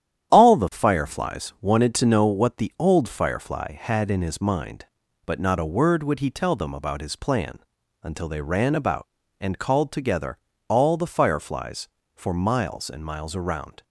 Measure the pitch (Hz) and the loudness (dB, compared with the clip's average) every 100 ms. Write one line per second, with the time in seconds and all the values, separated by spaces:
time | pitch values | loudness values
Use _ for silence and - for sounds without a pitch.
0 | _ _ _ 196 240 190 90 - 113 87 | _ _ _ 10 10 8 2 2 2 2
1 | 73 - - - - _ 95 113 120 - | -2 -6 -8 -8 -12 _ 2 4 4 2
2 | 120 110 107 98 120 - 104 - 180 180 | 4 4 4 2 -2 0 -6 0 4 4
3 | 117 - 76 58 - 71 - 78 - 110 | 2 -2 -4 -4 -8 -8 -8 -10 -2 -2
4 | 104 95 85 - 101 92 57 55 - _ | 0 0 -2 -2 -2 -2 -6 -14 -20 _
5 | _ _ - 85 95 92 80 92 160 170 | _ _ -8 -4 -2 0 -2 0 2 2
6 | 147 147 139 - 185 131 76 69 73 73 | -2 -2 -4 -2 -2 -2 -4 -6 -6 -8
7 | 76 - - 127 67 - _ _ _ _ | -8 -8 -2 -2 -2 -10 _ _ _ _
8 | 80 78 82 76 71 90 127 156 113 73 | -12 -8 -6 -6 -2 0 0 0 -2 -4
9 | - _ _ _ 98 - - 135 147 - | -10 _ _ _ -6 -6 -2 0 0 -4
10 | 127 87 71 62 _ _ _ 113 147 165 | -4 -4 -4 -12 _ _ _ 2 2 0
11 | 170 - 127 76 - 67 60 - - _ | -4 0 0 0 -4 -8 -8 -12 -16 _
12 | _ _ - 87 98 127 95 52 - 69 | _ _ -4 -2 0 0 -2 -8 -12 -10
13 | 78 78 78 92 87 78 69 - _ | -10 -10 -8 -6 -6 -6 -10 -20 _